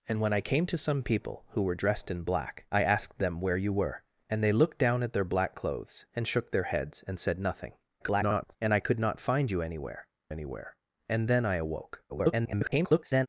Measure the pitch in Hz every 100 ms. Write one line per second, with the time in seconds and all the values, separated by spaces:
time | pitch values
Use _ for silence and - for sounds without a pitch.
0 | - 110 107 104 - 135 175 160 - 143
1 | 123 110 - - - - 95 87 98 -
2 | - 90 85 90 60 - - 104 87 101
3 | - - 92 82 95 90 101 98 82 -
4 | _ _ _ 107 107 110 160 - 120 123
5 | 120 101 90 92 92 - 82 65 50 -
6 | - - 113 123 - 98 90 78 69 -
7 | - 92 - 87 95 - - - _ _
8 | - 104 107 104 - _ 110 104 - 113
9 | 110 - - 131 131 92 82 82 64 -
10 | - _ _ 80 73 57 - _ _ _
11 | - 113 113 123 117 90 80 78 - -
12 | _ 71 87 - 113 104 - 143 165 147
13 | - 135